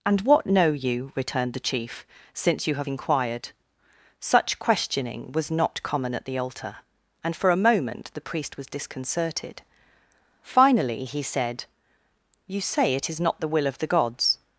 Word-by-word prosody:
"And 200 -1 +3
what 290 +8 +5
know 185 -5 +5
you," 130 -2 -3
returned 130 -2 -2
the 130 - -5
chief, 120 -2 -4 0.3
"since - - 0
you 150 - +1
have 145 0 -4
inquired?" 135 -3 -1 0.7
Such - - +3
questioning 120 -3 -1
was 160 0 -2
not 160 0 0
common 130 -4 -2
at - - -6
the 130 -1 -3
altar, 125 -1 -7 0.5
and 165 0 -1
for 185 +1 +3
a 175 - +3
moment 220 0 +2
the 150 - -7
priest 155 -1 -6
was 140 -1 -10
disconcerted. 145 +4 -5 0.8
Finally 240 - +5
he 145 +3 -5
said: 125 -2 -3 0.8
"You 200 +1 -5
say 130 - +2
it 135 - -2
is 160 0 -6
not 170 -1 0
the 155 - -2
will 155 -2 +1
of 135 - -3
the 155 - -2
gods. 125 -9 +3
145 Hz, 165 wpm, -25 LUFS, 130-165 Hz, 0.8 s, what